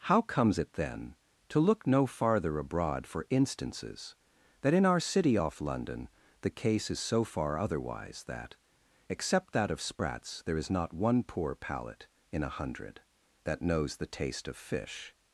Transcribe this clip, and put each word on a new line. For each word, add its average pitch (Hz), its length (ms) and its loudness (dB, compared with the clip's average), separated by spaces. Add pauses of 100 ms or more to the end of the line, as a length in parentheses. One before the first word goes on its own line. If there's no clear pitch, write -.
How 214 180 6
comes 110 340 4
it 78 160 -2
then, 62 420 -4 (340)
to 151 100 2
look 196 260 4
no 131 220 4
farther 107 500 2
abroad 73 480 0
for - 240 -8
instances, - 880 -2 (460)
that 139 120 4
in 185 100 6
our 180 160 6
city 156 380 4
off 80 240 0
London 64 480 -4 (320)
the 98 80 0
case 110 400 0
is - 100 -2
so 117 240 0
far 76 360 -2
otherwise 60 640 -4
that, 58 320 -10 (540)
except - 420 0
that 104 180 2
of 80 120 -2
sprats, - 640 -6
there 82 100 0
is 78 140 -2
not 87 240 0
one 113 280 2
poor 78 320 -4
palate 60 540 -8 (240)
in 78 100 0
a 71 60 -2
hundred 58 540 -8 (420)
that 78 180 -4
knows 80 360 0
the 85 80 -4
taste - 420 -6
of - 80 -10
fish? - 580 -8 (200)